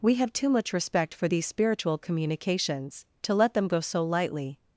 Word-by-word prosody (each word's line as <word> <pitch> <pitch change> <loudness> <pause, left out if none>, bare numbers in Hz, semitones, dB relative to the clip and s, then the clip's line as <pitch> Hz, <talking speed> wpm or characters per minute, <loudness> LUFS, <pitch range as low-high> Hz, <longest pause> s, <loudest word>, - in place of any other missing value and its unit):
We 235 +3 +6
have 250 -2 0
too 275 - +1
much 235 -7 +2
respect 175 -2 0
for 175 - -1
these 170 -1 +1
spiritual 215 -8 +1
communications, 155 -3 -2 0.2
to 210 - +1
let 225 +3 +5
them 205 -2 +2
go 175 -2 +1
so 165 +1 -1
lightly. 150 -6 -2
175 Hz, 190 wpm, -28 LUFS, 160-215 Hz, 0.2 s, We